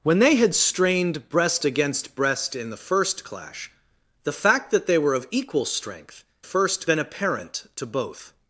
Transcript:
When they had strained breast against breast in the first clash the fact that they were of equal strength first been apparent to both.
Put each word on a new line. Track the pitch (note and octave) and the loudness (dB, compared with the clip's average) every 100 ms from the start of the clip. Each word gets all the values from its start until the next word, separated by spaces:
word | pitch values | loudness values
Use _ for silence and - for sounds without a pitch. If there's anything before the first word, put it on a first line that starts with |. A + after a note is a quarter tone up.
When | D3+ F3+ | 4 6
they | C4 | 6
had | C4+ A3+ | 6 4
strained | - - - F3+ F#3 F3 D3+ - | 4 0 2 2 2 0 -4 -2
breast | E3+ E3+ - | 2 2 2
against | D3 B2+ C#3+ B2+ - | 0 2 0 -2 -6
breast | - C3+ C3 - | -2 0 0 -4
in | C3 A2+ | -8 -10
the | G#2+ | -12
first | - F#3+ F3+ - | -2 0 0 -4
clash | - F#2+ D2+ - - _ _ _ _ _ | -10 -14 -14 -14 -16 _ _ _ _ _
the | - | -8
fact | - G3+ C4 - | 0 2 2 2
that | G3+ | 0
they | - E3+ | 2 2
were | D3 | 2
of | C3 B2+ | -2 -2
equal | B3 - C#3+ | -6 -2 -2
strength | A2+ - G#2+ F2 D2+ - _ _ | -2 -6 -8 -14 -18 -20 _ _
first | - F#3 F#3+ - | -4 -2 0 -2
been | - D#3 | 0 -2
apparent | D3 - G3 A#2+ F2 - - | -2 -4 -4 -4 -8 -14 -12
to | - | -12
both. | B2 C3+ G2+ D2+ - _ | -6 -6 -6 -10 -20 _